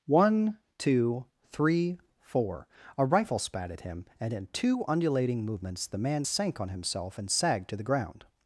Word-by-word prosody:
One, 215 +7 +6 0.2
two, 125 -2 +2 0.2
three, 170 +3 +2 0.2
four" 110 -10 -2 0.3
A 135 - +4
rifle 195 +10 +3
spat 90 -2 -4
at 85 - -11
him, 90 0 -10
and 115 0 -4
in 95 -4 -7
two 250 -1 +1
undulating 130 -8 +1
movements 95 -4 -5
the 100 - -7
man 145 +5 0
sank 180 - 0
on 100 - -4
himself 90 +1 -5
and 100 -3 -7
sagged 110 - +3
to 105 - -5
the 110 - -7
ground. 135 +5 -2
125 Hz, 170 wpm, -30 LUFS, 100-165 Hz, 0.3 s, One